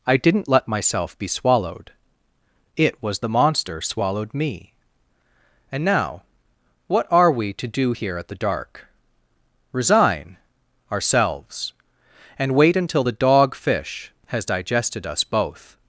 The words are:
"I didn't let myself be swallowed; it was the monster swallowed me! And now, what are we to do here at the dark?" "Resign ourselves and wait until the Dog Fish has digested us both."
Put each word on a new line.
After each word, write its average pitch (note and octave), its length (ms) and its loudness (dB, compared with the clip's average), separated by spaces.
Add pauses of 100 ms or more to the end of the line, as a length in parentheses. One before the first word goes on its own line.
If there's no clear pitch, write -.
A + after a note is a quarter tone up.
"I C3+ 100 4
didn't F#3 320 2
let C3 180 2
myself G#2 520 -4
be G2+ 80 -6
swallowed; A2 640 -2 (840)
it - 260 0
was G#2 160 -4
the B2 80 -6
monster A2 540 0
swallowed G#2 520 -4
me! C3+ 420 -6 (960)
And C#3 120 -6
now, A#2 400 -2 (640)
what G#3 240 0
are F3 200 6
we G#2+ 220 -2
to - 140 -8
do B2 260 0
here F#2+ 280 -4
at F2 100 -10
the G2+ 60 -10
dark?" - 540 -4 (840)
"Resign A2+ 640 2 (540)
ourselves G2 840 -2 (640)
and C3+ 180 -2
wait D#3+ 220 6
until D#3+ 280 0
the A#2+ 100 0
Dog C3+ 420 4
Fish - 560 -4 (160)
has A2+ 180 -4
digested G2 600 -4
us D2+ 160 -6
both." - 520 -4 (140)